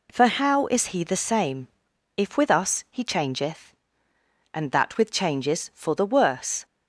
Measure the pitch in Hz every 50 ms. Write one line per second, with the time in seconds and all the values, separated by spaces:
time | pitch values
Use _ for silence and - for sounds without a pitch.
0 | _ - - - 247 233 - - 277 285 285 285 - - 247 233 - - - 180
1 | 165 - 190 180 - - 226 220 185 139 135 135 127 - _ _ _ _ _ _
2 | _ _ _ - 202 - - - 294 - 165 160 190 - - - - _ _ -
3 | 240 - - 180 147 135 131 - 143 151 156 - - - _ _ _ _ _ _
4 | _ _ _ _ _ _ _ _ _ _ - 156 156 135 - 143 - - - -
5 | 220 - - - 196 170 143 135 127 143 156 175 - - _ - - 165 151 -
6 | 196 202 240 277 233 147 127 131 - - - - - _ _ _ _